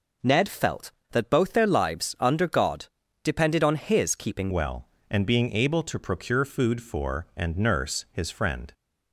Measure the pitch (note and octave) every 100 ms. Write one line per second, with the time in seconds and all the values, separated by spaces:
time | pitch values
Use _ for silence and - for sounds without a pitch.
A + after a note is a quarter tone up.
0 | _ _ B2 D3 G3+ - G2+ - - _
1 | _ A#2 - D3 F#3 A#3 A3 C3+ F2 E2
2 | - - B2 D#3+ F3 C3 F#2+ D2+ - _
3 | _ _ - - D#3+ D#3+ D3+ D3+ - G#3+
4 | E2+ - - - F#2+ F2+ C#2 B1+ - _
5 | _ G#2 G2 A#2+ A#2+ G#2+ C3 E3 D#3 -
6 | - F2+ - B2 C#3 - A#2+ A#2+ - D#2
7 | C#2 C#2 - - E2+ E2 A2+ D#2+ C2 -
8 | - - E2+ - G2 B1 C#2 _ _ _
9 | _